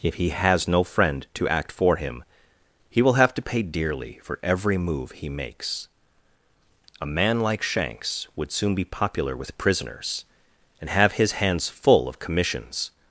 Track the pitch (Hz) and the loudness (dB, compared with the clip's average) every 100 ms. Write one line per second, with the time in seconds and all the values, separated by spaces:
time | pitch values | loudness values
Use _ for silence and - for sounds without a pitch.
0 | 85 - 87 73 92 90 - 87 90 - | -2 0 -2 2 2 2 4 2 2 2
1 | 87 69 - - 87 80 - - 117 78 | 2 0 -8 -4 -2 -2 -4 2 2 2
2 | 71 62 - _ _ _ _ _ _ 123 | -2 -10 -16 _ _ _ _ _ _ 2
3 | 131 127 127 - - 120 95 80 80 69 | 4 6 4 2 -4 -4 -4 -4 -2 -4
4 | - - - - 90 92 101 95 87 73 | -8 -14 -10 -6 0 0 2 0 -2 -4
5 | 64 - 80 69 62 - - - - _ | -6 -10 -10 -8 -10 -10 -10 -10 -14 _
6 | _ _ _ _ _ _ _ _ - - | _ _ _ _ _ _ _ _ -20 -10
7 | 73 76 104 117 110 110 - - 69 57 | -4 0 2 2 0 -2 -2 -2 -4 -6
8 | - - - - 76 - 101 95 90 - | -10 -10 -10 -8 -6 -2 0 0 -2 -4
9 | 101 - 69 64 65 - 98 92 58 - | -4 -2 -4 -6 -10 -2 0 0 -4 -10
10 | - - - _ _ _ _ _ 78 90 | -10 -10 -12 _ _ _ _ _ -2 4
11 | 104 - 107 - 98 85 - - - 107 | 4 4 0 2 0 0 -4 0 6 6
12 | 64 - - 85 87 62 - - - _ | 4 -8 -2 0 0 -4 -8 -10 -10 _
13 | _ | _